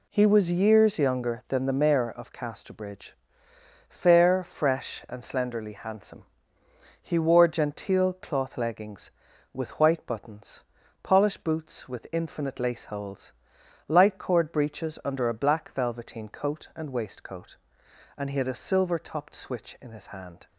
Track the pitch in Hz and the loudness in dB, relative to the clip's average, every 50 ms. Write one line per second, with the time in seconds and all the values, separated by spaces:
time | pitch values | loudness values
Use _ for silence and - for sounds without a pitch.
0 | _ _ _ 208 208 208 208 208 185 170 175 175 196 214 220 220 220 214 - - | _ _ _ 4 4 6 6 4 4 2 0 2 4 6 6 6 6 4 4 2
1 | 143 131 127 127 120 120 117 117 _ _ 135 127 131 135 131 135 147 151 147 131 | 2 2 2 0 -2 -2 -4 -4 _ _ -2 0 0 0 0 2 2 4 4 2
2 | 120 117 - - 120 - - - - 117 110 - - - 101 - 107 101 101 - | 0 -2 -4 -10 -14 -14 -10 -8 -8 -8 -6 -8 -12 -12 -10 -10 -10 -10 -10 -12
3 | - - _ _ _ _ _ _ _ _ _ _ _ - _ _ _ _ - - | -16 -20 _ _ _ _ _ _ _ _ _ _ _ -20 _ _ _ _ -20 2
4 | - 180 170 170 170 180 185 185 180 - - - 156 139 131 135 - - - - | 4 6 6 8 6 6 4 2 -2 -8 -6 0 0 0 0 0 -4 -8 -10 -10
5 | - - - 123 123 - - 131 127 123 117 113 107 107 104 - - 117 107 107 | -10 -10 -10 -6 -6 -4 -2 -2 -2 -2 -4 -6 -6 -8 -12 -10 -10 -10 -8 -6
6 | - - - 104 98 _ _ _ _ _ _ _ _ _ _ _ - - _ _ | -8 -10 -10 -10 -20 _ _ _ _ _ _ _ _ _ _ _ -20 -20 _ _
7 | _ - 170 165 160 160 170 170 170 165 - 170 151 147 147 - - - 190 185 | _ -2 -2 0 2 6 8 8 6 6 4 0 -2 0 -2 -6 -2 0 0 2
8 | 185 185 180 _ - - 160 135 131 127 - 135 117 117 113 - 107 107 101 - | 2 0 -2 _ -8 -4 -2 -2 -2 -4 -4 -4 -4 -4 -4 -6 -10 -12 -10 -12
9 | - - _ _ _ _ _ _ _ _ _ 131 127 - - - 156 156 170 - | -14 -14 _ _ _ _ _ _ _ _ _ -8 -8 -6 0 4 4 4 4 2
10 | _ - 120 104 - - 104 101 - - - - _ _ _ _ _ _ _ _ | _ -6 -6 -4 -4 -14 -18 -14 -14 -14 -14 -16 _ _ _ _ _ _ _ _
11 | - - 185 196 202 208 - - _ 165 160 160 156 - - - - - 127 - | 0 4 4 4 4 4 0 -2 _ -2 -2 -2 -4 -8 -10 -10 -8 -8 -10 -10
12 | - - - 165 170 156 - - 143 139 - - 123 123 120 - - - 107 104 | -8 -6 -4 -4 -4 -4 -6 -6 -6 -6 -4 -2 -2 -2 -2 -4 -8 -6 -6 -6
13 | 104 98 98 - - - _ _ _ _ _ _ - - - _ _ - 156 170 | -6 -8 -8 -10 -14 -16 _ _ _ _ _ _ -20 -20 -20 _ _ 4 6 6
14 | 196 208 - _ - - 180 170 165 151 - 151 147 151 - - 165 160 151 - | 6 6 2 _ -4 0 2 2 2 0 0 -2 -2 0 -2 -4 -6 -6 -6 -6
15 | - 143 135 131 123 117 113 110 139 143 151 160 _ - - 139 127 123 117 120 | -6 -6 -2 0 0 -2 0 0 2 0 0 0 _ -8 -4 -2 -2 -2 -4 -6
16 | 113 - - 113 107 107 - - - 147 151 - - - _ - 160 143 127 123 | -10 -10 -10 -10 -10 -10 -10 -6 -4 -4 -4 -6 -12 -14 _ -10 -8 -4 -4 -4
17 | 110 98 - - _ - 98 90 92 - - _ _ _ _ _ _ _ - - | -4 -4 -8 -12 _ -12 -14 -14 -14 -16 -20 _ _ _ _ _ _ _ -20 -20
18 | - _ _ - 139 139 139 143 127 127 123 - - - 190 190 185 170 175 156 | -20 _ _ -8 -6 -4 -2 -2 -2 -2 -2 -2 -2 0 0 0 2 0 -2 -4
19 | _ - - 151 - - - - - - 127 117 _ - - - - 117 113 104 | _ -6 -8 -8 -8 -6 -6 -6 -4 -4 -6 -8 _ -12 -14 -14 -16 -14 -14 -12
20 | - - - 95 92 90 85 85 - _ _ | -12 -12 -12 -12 -12 -12 -16 -18 -20 _ _